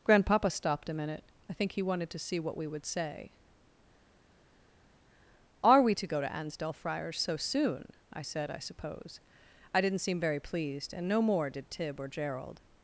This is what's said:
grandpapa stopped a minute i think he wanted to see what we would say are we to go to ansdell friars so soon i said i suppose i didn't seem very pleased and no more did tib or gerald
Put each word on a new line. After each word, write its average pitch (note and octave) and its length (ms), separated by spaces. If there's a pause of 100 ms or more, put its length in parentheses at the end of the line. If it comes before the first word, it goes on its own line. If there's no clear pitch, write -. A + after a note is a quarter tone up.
grandpapa G#3 460
stopped - 400
a D#3 60
minute D#3 360 (180)
i F#3 40
think G3+ 200
he G3 100
wanted F3+ 260
to D#3+ 100
see F3 200
what D#3 180
we D#3+ 80
would D3+ 220
say - 460 (2250)
are C4 180
we A3+ 140
to - 120
go D3 140
to C#3 100
ansdell D#3 440
friars D#3+ 440
so D#3+ 200
soon C4 480 (260)
i - 100
said D3 300
i C#3+ 80
suppose - 600 (520)
i F#3 80
didn't F#3+ 200
seem F3+ 180
very D3+ 220
pleased C#3+ 520
and F3 140
no A3 160
more F3 280
did C3+ 200
tib C#3+ 300
or C3+ 80
gerald C#3 540 (200)